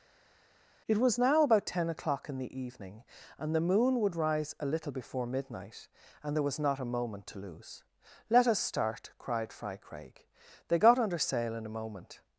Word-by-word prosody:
It 215 -1 +2
was 245 0 +3
now 275 +6 +5
about 225 -8 +5
ten 170 -2 -2
o'clock 155 -4 -3
in 140 - -5
the 130 -1 -7
evening, 125 -4 -10 0.3
and 155 +2 -3
the 160 - +3
moon 230 +9 +3
would 200 -4 +1
rise 155 -2 -1
a 145 - -3
little 150 0 -3
before 130 -1 -5
midnight, 120 -6 -7 0.3
and 150 0 -4
there 155 - +2
was 145 0 -2
not 140 -2 0
a 130 - -5
moment 120 -4 -4
to - - -10
lose. 85 -10 -12 0.4
Let 245 +2 +7
us 225 -4 +4
start," 110 +3 -2
cried 115 -3 -4
Fry 105 -4 -8
Craig. 65 - -16 0.4
They 170 - +3
got 235 +6 +8
under 210 -8 0
sail 120 -7 -1
in 115 -1 -7
a 110 - -8
moment. 110 -4 -9
140 Hz, 190 wpm, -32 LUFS, 115-175 Hz, 0.4 s, got